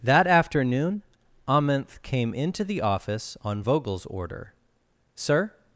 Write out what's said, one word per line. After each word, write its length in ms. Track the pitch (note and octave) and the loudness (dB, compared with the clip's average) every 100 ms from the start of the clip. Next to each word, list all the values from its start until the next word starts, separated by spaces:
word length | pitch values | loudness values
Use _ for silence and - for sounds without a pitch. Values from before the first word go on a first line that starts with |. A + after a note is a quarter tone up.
That 220 | A#2+ D3 | 6 4
afternoon 760 | F#3 E3+ D#3+ D3 B2+ B2+ E3 G3+ _ _ _ _ - | 6 4 4 0 0 0 0 -4 _ _ _ _ 0
Amenth 540 | C#3+ C#3+ C#3 - - | 2 2 0 -2 -16
came 320 | - C3 A#2 | -4 -2 -2
into 300 | A2+ D#3 F#3 | -2 -4 -4
the 180 | G3 G3 | -4 -2
office 560 | G#2+ G2 - A2 - - | 0 -2 -2 -6 -8 -8
on 180 | G#2 G#2 | -6 -4
Vogel's 460 | G#2 D3+ A#2 F#2 - | 0 0 0 -8 -8
order. 480 | F#2+ E2+ - - _ _ _ _ _ _ | -10 -10 -12 -16 _ _ _ _ _ _
"Sir?" 380 | - - D3 G#3 _ _ | -10 0 0 0 _ _